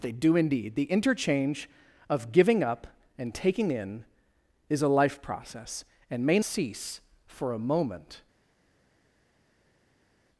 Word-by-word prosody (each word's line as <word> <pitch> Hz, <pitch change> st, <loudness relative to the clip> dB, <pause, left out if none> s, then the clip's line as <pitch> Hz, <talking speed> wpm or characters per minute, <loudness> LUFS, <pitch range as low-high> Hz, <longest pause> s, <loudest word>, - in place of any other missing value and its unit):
They 125 Hz, -, -5 dB
do 160 Hz, +8 st, +4 dB
indeed; 135 Hz, -10 st, +1 dB
the 145 Hz, -, +1 dB
interchange 150 Hz, -, +1 dB, 0.4 s
of 115 Hz, -6 st, -2 dB
giving 190 Hz, -, +7 dB
up 115 Hz, -3 st, -4 dB, 0.3 s
and 120 Hz, -4 st, -7 dB
taking 190 Hz, -, +1 dB
in 110 Hz, -2 st, -7 dB, 0.6 s
is 150 Hz, -1 st, 0 dB
a 150 Hz, -, +4 dB
life 140 Hz, 0 st, +4 dB
process, -, -, -9 dB, 0.3 s
and 125 Hz, +1 st, -3 dB
may 165 Hz, +7 st, +6 dB
cease -, -, -4 dB, 0.2 s
for 130 Hz, -4 st, -5 dB
a 110 Hz, -, -6 dB
moment. 140 Hz, -, -3 dB
140 Hz, 120 wpm, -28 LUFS, 120-165 Hz, 0.6 s, giving